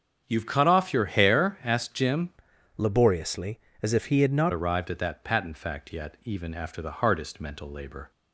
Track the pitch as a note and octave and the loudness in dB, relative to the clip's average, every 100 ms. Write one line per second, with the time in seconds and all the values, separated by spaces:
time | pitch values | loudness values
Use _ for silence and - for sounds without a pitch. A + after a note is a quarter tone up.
0 | _ _ _ A2+ G#2+ C#3 D3+ F#3 F3+ B2+ | _ _ _ -4 0 2 6 4 4 -2
1 | G2 - G2 B2 F#3+ G3 A#2+ A#2+ - - | 0 6 6 6 2 -2 -2 -2 -2 -2
2 | C3 D3 F3 _ _ _ _ - G#2+ G#2 | 0 0 -4 _ _ _ _ -4 0 4
3 | A#2 F2 - - F#2 A2 _ _ A2 A2+ | 4 4 -4 -8 -8 -10 _ _ -2 -2
4 | - C#3 C#3 C#3+ E3 E2 F2 F2 F2+ E2+ | 0 2 2 2 0 0 0 -2 -2 -4
5 | F2 - - A2+ F2+ D#2 E2 D2 - E2+ | -4 -6 -2 -2 -2 -10 -8 -10 -10 -10
6 | D2+ _ A#2+ G2 E2+ E2 D#2+ - D#2 - | -10 _ -8 -8 -6 -8 -8 -8 -10 0
7 | A#2 E2 D2 - D2+ C#2 D2 C#2+ C#2+ C#2 | 0 0 -4 -10 -10 -10 -12 -12 -12 -14
8 | C#2+ _ _ | -16 _ _